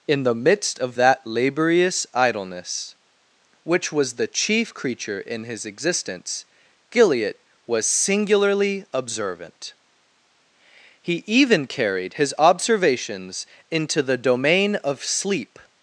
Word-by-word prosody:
In 140 Hz, -3 st, +1 dB
the 120 Hz, -2 st, +1 dB
midst 125 Hz, -, +1 dB
of 125 Hz, -1 st, -5 dB
that 125 Hz, +2 st, +4 dB
laborious 160 Hz, +10 st, +1 dB
idleness, 100 Hz, -8 st, -2 dB, 0.7 s
which 175 Hz, 0 st, -1 dB
was 140 Hz, -5 st, -1 dB
the -, -, -2 dB
chief 225 Hz, +1 st, 0 dB
creature 120 Hz, -6 st, -6 dB
in 115 Hz, -1 st, -9 dB
his 115 Hz, -3 st, -9 dB
existence, 145 Hz, -, -4 dB, 0.5 s
Gilliatt 455 Hz, +1 st, +3 dB, 0.3 s
was -, -, -1 dB
singularly 200 Hz, -1 st, +2 dB
observant. 115 Hz, -8 st, -7 dB, 1.3 s
He 170 Hz, 0 st, -4 dB
even 220 Hz, -, +4 dB
carried 95 Hz, -4 st, -3 dB
his 145 Hz, -2 st, 0 dB
observations 160 Hz, -, +2 dB, 0.2 s
into 155 Hz, -1 st, 0 dB
the 130 Hz, -1 st, 0 dB
domain 150 Hz, -, +3 dB
of 140 Hz, -6 st, -5 dB
sleep. 195 Hz, 0 st, -2 dB
145 Hz, 110 wpm, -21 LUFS, 120-195 Hz, 1.3 s, that